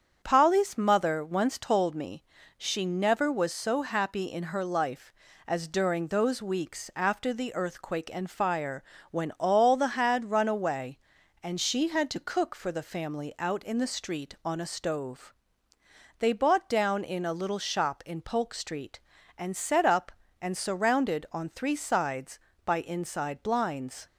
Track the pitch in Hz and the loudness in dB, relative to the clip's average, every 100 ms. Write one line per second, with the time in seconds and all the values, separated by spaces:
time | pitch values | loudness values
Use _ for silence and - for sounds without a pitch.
0 | _ _ - 262 311 381 403 - 208 202 | _ _ 4 6 8 6 2 0 4 4
1 | 175 156 156 180 240 - - 208 175 151 | 4 -2 -2 0 0 -2 2 2 2 -2
2 | 104 101 _ - - _ - 214 185 180 | -8 -12 _ -20 -20 _ -6 -2 -2 0
3 | 202 226 294 247 175 - 226 262 262 214 | 2 2 0 2 -2 -2 -2 -2 0 -2
4 | 196 202 190 165 170 196 185 175 147 127 | -2 -4 -6 -6 -4 -4 -2 0 -2 -4
5 | - _ - - - 170 165 190 185 170 | -16 _ -20 -20 -4 -4 -2 0 2 0
6 | 165 202 233 254 202 190 156 - - - | 0 2 2 0 -2 -2 -4 -8 -12 0
7 | 190 208 254 233 247 - 180 - - 165 | 0 0 -4 -2 -4 -2 -4 -6 -4 -4
8 | 160 180 185 - 190 170 143 135 - - | -4 -8 -8 0 0 0 -2 -6 -12 -20
9 | - 165 160 - 180 202 240 254 269 247 | -6 -4 -4 -2 4 8 8 6 2 2
10 | 240 247 220 214 214 214 180 135 127 139 | 2 2 2 2 2 0 0 -2 -6 -12
11 | _ _ _ _ 175 180 - 247 320 320 | _ _ _ _ -6 -2 0 0 2 0
12 | 302 - - 359 - - 185 160 151 180 | -2 -4 -2 -2 -2 -4 -6 -6 -6 -6
13 | 156 147 147 - 170 202 - 226 254 - | -6 -6 -8 -4 -4 -4 -2 -2 -2 -4
14 | - 160 139 - 170 165 170 - 170 151 | -6 -6 -6 -8 -6 -4 -6 -4 -4 -4
15 | 135 127 - _ _ _ _ _ _ - | -6 -10 -18 _ _ _ _ _ _ -20
16 | - _ 233 214 277 370 _ 226 202 202 | -20 _ 0 4 4 4 _ 2 2 0
17 | - 180 175 165 190 196 - - 151 143 | -2 -2 -2 -2 -2 -2 -2 0 0 -2
18 | - 165 - 233 233 - - 156 131 - | -10 -10 -2 -2 -2 -8 -8 -8 -10 -16
19 | _ _ - - 180 190 - 302 320 180 | _ _ -20 -8 -6 -6 2 4 6 4
20 | - - _ _ 180 185 - 185 220 262 | 0 -20 _ _ -6 -4 -4 2 4 4
21 | 247 151 - 165 165 - 269 294 - 208 | 2 -2 -4 -8 -8 -4 -2 -2 0 2
22 | 147 131 135 - _ _ - 170 - 175 | 2 -4 -8 -20 _ _ 0 0 0 -4
23 | 170 175 147 143 214 233 214 139 131 - | -4 -4 -4 -4 -2 0 0 -4 -8 -12
24 | - | -18